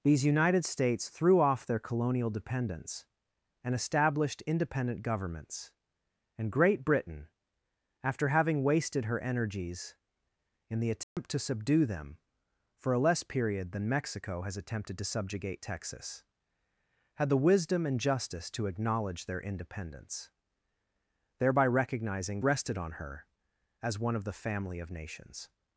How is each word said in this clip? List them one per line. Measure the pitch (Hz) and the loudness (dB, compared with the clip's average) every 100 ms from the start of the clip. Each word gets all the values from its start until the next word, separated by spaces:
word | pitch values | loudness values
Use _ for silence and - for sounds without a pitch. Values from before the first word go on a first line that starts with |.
These | 143 147 | 6 6
United | 143 151 170 185 | 6 4 6 4
States | 160 - 127 117 - | 0 0 2 2 -4
threw | - 170 185 | 2 6 8
off | 143 131 | 6 2
their | - 113 | -2 -4
colonial | - 117 120 127 117 | 0 0 2 2 0
dependence | 107 - 127 117 82 - - - _ _ _ _ _ | -2 -4 -2 -2 -4 -8 -12 -14 _ _ _ _ _
and | 123 | -4
established | 123 - 151 151 147 147 - | -2 0 2 4 2 -2 -2
independent | - 160 165 139 123 107 | -2 0 0 -2 -2 -2
governments, | 117 110 92 80 73 - - _ _ _ _ _ _ - | -2 -2 -2 -6 -10 -14 -14 _ _ _ _ _ _ -6
and | 110 | -2
Great | 123 175 202 | 4 4 4
Britain, | 135 139 - 78 73 _ _ _ _ _ _ _ | 2 2 0 -12 -14 _ _ _ _ _ _ _
after | 131 - 143 | -4 0 2
having | 156 160 151 | 4 4 2
wasted | 135 160 - 143 | 4 2 2 -2
her | 110 117 | 0 -2
energies | 127 123 113 98 87 87 - - _ _ _ _ _ _ _ | -2 0 -2 -2 -6 -8 -12 -18 _ _ _ _ _ _ _
in | 113 | -2
the | 117 | 0
attempt | 113 - - - | -2 -6 -8 -4
to | 139 | -6
subdue | - 117 107 156 | -4 -4 2 4
them | 131 87 73 76 _ _ _ _ _ | 4 0 -8 -16 _ _ _ _ _
for | _ 135 | _ 0
a | 123 | 4
less | 151 170 | 4 2
period | - 135 113 98 92 | -2 0 0 0 -4
than | 101 107 | -2 0
Mexico | 139 - 98 - 87 | -2 -2 -10 -6 -6
has | 95 95 | -4 -6
attempted | - 110 - 92 | -6 -8 -6 -8
to | |
subjugate | 104 117 95 101 98 - | -4 -4 -4 -4 -6 -8
Texas, | - 85 - - - - _ _ _ _ _ _ _ _ _ | -8 -8 -8 -12 -14 -14 _ _ _ _ _ _ _ _ _
had | - 143 | -4 2
the | 139 | 4
wisdom | 156 196 160 180 | 6 4 4 0
and | 160 127 | 2 2
justice | 139 131 - 87 - | 2 0 -2 -8 -8
to | - | -4
acknowledge | 101 90 113 113 101 90 - | -4 0 0 0 -2 -6 -6
their | 92 | -6
independence, | 101 95 87 - 85 69 - - - _ _ _ _ _ _ _ _ _ _ _ | -4 -6 -8 -10 -10 -12 -12 -14 -14 _ _ _ _ _ _ _ _ _ _ _
thereby | 127 135 135 | 2 6 6
recognizing | 127 123 123 110 98 92 101 | 4 2 -2 -2 -4 -4 0
rested | 131 143 - 101 | 0 0 -2 -4
on | 80 | -6
her | 78 73 71 - _ _ _ _ _ | -8 -10 -12 -18 _ _ _ _ _
as | 120 104 | -6 -2
one | 117 | -2
of | 117 | -2
the | 98 - | -4 -6
family | 113 101 95 87 | -4 -2 -4 -6
of | 85 | -6
nations. | 87 78 - - - - _ _ | -8 -10 -12 -14 -16 -18 _ _